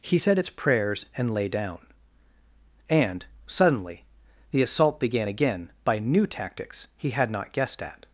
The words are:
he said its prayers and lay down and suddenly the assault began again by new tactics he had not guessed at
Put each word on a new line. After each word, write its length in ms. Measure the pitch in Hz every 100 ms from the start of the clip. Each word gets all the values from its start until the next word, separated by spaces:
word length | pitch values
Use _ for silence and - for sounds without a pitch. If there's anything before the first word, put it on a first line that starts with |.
he 160 | -
said 240 | 175 - 190
its 120 | 180
prayers 580 | - 143 120 104 101 - -
and 160 | 123
lay 160 | 107 101
down 300 | 104 101 85 - - _ _ _ _ _ _ _ _ -
and 360 | 160 110 90 - - -
suddenly 580 | - 185 127 90 87 _ - - _ _
the 120 | 135
assault 360 | 123 - 156 147
began 300 | - 120 104
again 440 | 101 143 92 87 _
by 140 | - 110
new 280 | 110 175 214
tactics 600 | - 95 - - - - _
he 140 | 147
had 200 | 120 120
not 220 | 104 -
guessed 280 | - 131 -
at 180 | 76 - -